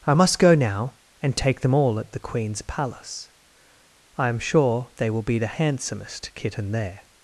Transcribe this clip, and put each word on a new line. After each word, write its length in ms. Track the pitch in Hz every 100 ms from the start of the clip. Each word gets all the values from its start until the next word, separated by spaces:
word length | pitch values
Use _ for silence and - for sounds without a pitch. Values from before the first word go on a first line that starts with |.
I 80 | -
must 260 | 151 180 -
go 160 | 180
now 400 | 160 117 98 127 - _ _
and 140 | 143 -
take 240 | 135 127
them 140 | 135
all 260 | 139 135 107
at 120 | -
the 80 | 120
Queen's 420 | - 123 107 107
palace. 680 | - - 131 104 - - - _ _ _ _ _ _ _ _ -
I 100 | 123
am 120 | 117
sure 500 | - 165 131 117 123 -
they 140 | 113
will 120 | 113
be 160 | 110 117
the 100 | 110
handsomest 840 | - 156 135 - 101 101 - -
kitten 380 | - 110 - 101
there. 300 | 113 98 98 - _